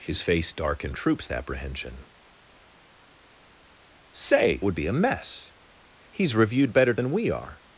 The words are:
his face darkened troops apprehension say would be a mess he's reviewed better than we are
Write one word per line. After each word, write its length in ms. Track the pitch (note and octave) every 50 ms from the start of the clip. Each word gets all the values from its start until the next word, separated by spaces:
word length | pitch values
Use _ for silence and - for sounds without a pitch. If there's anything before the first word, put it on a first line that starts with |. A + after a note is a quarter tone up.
his 220 | - - F2+ -
face 320 | - - F2 E2+ E2 - -
darkened 420 | - D#2+ D2 D2 - - -
troops 340 | C2 - - D#3+ D#3 - - -
apprehension 760 | - A#1+ B1+ - C2 C2 C#2 C2+ C2 - - B1+ A#1+ - - - - - - - - - - - - - - - - - - - - - - - - - - - - - - - - - - - - - - - - - - -
say 520 | - - - - C#4+ C#4+ - G2 D2+ - F2+
would 100 | G2+ F2
be 140 | E2+ D2
a 60 | E2 A2
mess 600 | D3+ G#3 C4+ - - - - - - - - - - - - - - - - - - - -
he's 240 | - - G2 D3+ A2
reviewed 400 | A2 A2+ G#2 A#2 C3 C#3 B2 G2
better 220 | C3 C3 B2 A2+
than 160 | G#2+ B2 C3
we 220 | D3+ A3 A#3 B2+
are 320 | D2+ A1+ - - - - - - -